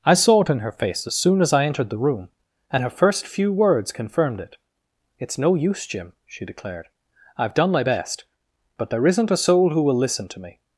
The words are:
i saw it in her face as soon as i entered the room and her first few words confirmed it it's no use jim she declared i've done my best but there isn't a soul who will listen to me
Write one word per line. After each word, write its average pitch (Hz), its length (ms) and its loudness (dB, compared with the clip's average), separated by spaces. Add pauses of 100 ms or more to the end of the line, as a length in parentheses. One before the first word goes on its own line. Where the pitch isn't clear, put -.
i 165 120 6
saw 214 260 6
it 180 80 0
in 139 100 0
her 107 120 -6
face - 340 -4
as - 100 -6
soon 185 260 2
as 156 120 2
i 143 120 4
entered 135 240 -4
the 107 80 -6
room 113 320 -2 (420)
and 127 120 0
her 123 60 -4
first - 380 0
few 202 260 -2
words 185 380 2
confirmed 120 480 -4
it - 180 -16 (640)
it's - 180 -8
no 151 160 2
use 180 320 -2
jim 90 280 -12 (120)
she - 180 -16
declared 90 440 -12 (500)
i've 113 160 -4
done 180 180 0
my 151 120 0
best 120 440 -4 (520)
but - 140 -6
there 120 160 0
isn't 214 240 2
a 220 60 2
soul 180 340 4
who 156 120 0
will 143 140 2
listen 113 320 -2
to - 120 -16
me 90 200 -18 (160)